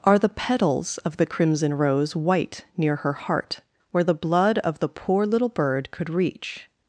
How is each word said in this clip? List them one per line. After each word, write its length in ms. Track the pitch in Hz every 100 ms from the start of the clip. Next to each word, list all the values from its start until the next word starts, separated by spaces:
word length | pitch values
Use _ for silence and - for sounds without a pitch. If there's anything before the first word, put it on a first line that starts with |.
Are 140 | 196 202
the 120 | 202
petals 680 | - - 254 175 135 170 -
of 180 | 170 -
the 100 | 170
Crimson 480 | - 165 151 151
Rose 400 | 147 147 139 151
white 500 | 165 156 185 - - -
near 200 | - 156 147
her 160 | 143
heart, 460 | 143 - 160 - - _ _ _
where 120 | 180
the 120 | 175
blood 440 | 156 165 175 202 -
of 200 | 170 156
the 80 | 170
poor 380 | - - 196 208
little 240 | 226 240
bird 420 | 196 143 135 131
could 160 | - 160
reach? 640 | 170 180 - - - - _